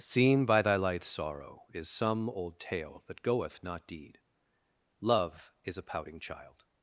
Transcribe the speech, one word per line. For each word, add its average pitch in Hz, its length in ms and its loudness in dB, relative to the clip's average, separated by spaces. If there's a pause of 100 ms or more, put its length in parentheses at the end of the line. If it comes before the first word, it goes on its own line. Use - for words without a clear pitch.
Seen 131 460 4
by 110 160 6
thy 101 140 4
light 92 260 0
Sorrow 71 720 -8
is 82 120 -6
some 110 400 0
old 90 320 -6
tale 82 460 -6
that - 160 -14
goeth 120 400 -2
not 87 260 -10
deed; - 360 -16 (800)
Love 101 500 2 (140)
is 90 120 -8
a 92 60 -10
pouting 78 380 -8
child. 69 420 -14 (200)